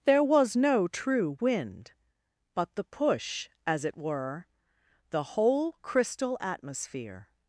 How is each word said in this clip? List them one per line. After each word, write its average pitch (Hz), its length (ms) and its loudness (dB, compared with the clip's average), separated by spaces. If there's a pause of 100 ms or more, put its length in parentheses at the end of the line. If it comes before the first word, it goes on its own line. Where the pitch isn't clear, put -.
There 285 180 6
was 277 320 4
no 247 320 4
true 185 520 -2
wind, 131 520 -4 (600)
but 175 220 -4
the 202 80 -6
push, - 640 -2 (180)
as 156 180 0
it 151 120 -4
were, 147 500 -6 (640)
the 147 140 0 (100)
whole 277 380 2 (100)
crystal 254 580 -2
atmosphere. 127 880 -10 (180)